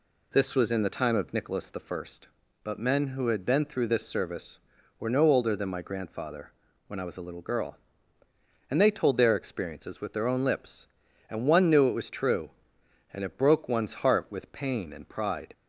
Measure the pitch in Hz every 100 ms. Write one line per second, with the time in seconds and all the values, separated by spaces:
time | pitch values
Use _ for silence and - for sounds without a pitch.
0 | _ _ _ 135 - 135 113 113 110 -
1 | 123 113 - 113 - 95 - 90 - 85
2 | - - - _ _ _ 107 104 120 139
3 | 143 131 120 107 95 139 147 - 117 113
4 | - 107 87 85 - - _ _ _ _
5 | 113 127 156 135 113 101 95 90 87 98
6 | 92 - 78 73 - _ _ _ _ 101
7 | 92 87 87 87 85 120 76 - _ _
8 | _ _ _ _ _ _ _ 147 208 208
9 | 151 123 120 104 - - 87 76 - 87
10 | 104 107 117 127 131 104 - - - _
11 | _ _ _ 110 131 170 180 151 131 113
12 | - - 135 101 78 _ _ _ _ _
13 | _ 98 95 - 135 156 - 117 107 -
14 | 135 104 - 98 - - 139 123 82 73
15 | - - 104 80 78 -